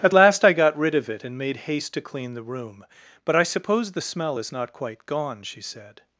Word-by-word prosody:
At 190 0 +5
last 200 +2 +8
I 200 - +10
got 155 -3 +4
rid 155 +1 0
of 145 -6 0
it 110 +3 -8
and 125 0 -10
made 135 0 -6
haste 150 -1 -4
to - - -4
clean 125 -3 -10
the 120 -1 -11
room, 115 -5 -11 0.4
but 160 - +1
I 170 - +7
suppose 205 +5 -1
the - - -6
smell 160 -8 -4
is 110 0 -7
not 120 -2 -7
quite 115 0 -10
gone," 145 -7 -5
she 100 - -11
said. - - -13
145 Hz, 240 wpm, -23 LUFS, 120-170 Hz, 0.4 s, I